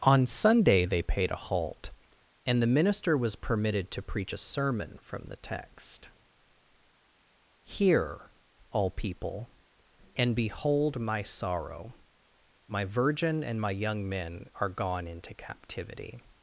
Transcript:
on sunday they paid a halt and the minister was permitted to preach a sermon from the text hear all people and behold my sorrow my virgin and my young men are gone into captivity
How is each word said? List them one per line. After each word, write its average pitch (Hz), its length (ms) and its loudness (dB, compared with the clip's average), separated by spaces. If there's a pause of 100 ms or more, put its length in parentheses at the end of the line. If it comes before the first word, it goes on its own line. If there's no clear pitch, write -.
on 135 220 6
sunday 151 600 6
they 90 180 2
paid 92 260 2
a 85 60 -2
halt - 560 -4 (540)
and 123 160 2
the 117 60 4
minister 160 480 4
was 120 200 0
permitted 104 560 0
to 98 100 -6
preach - 320 -4
a - 60 -6
sermon 131 640 -2
from - 240 -12
the 101 100 -10
text - 720 -12 (1500)
hear 107 680 2 (400)
all 98 200 0
people 92 580 -6 (680)
and 120 220 2
behold 143 640 0
my 110 220 -2
sorrow 90 720 -4 (720)
my 101 180 -2
virgin 147 580 0
and 117 160 -2
my 107 120 0
young 101 360 -2
men 87 420 -6 (120)
are 101 80 0
gone 90 380 -4
into 85 260 -12
captivity - 880 -12 (220)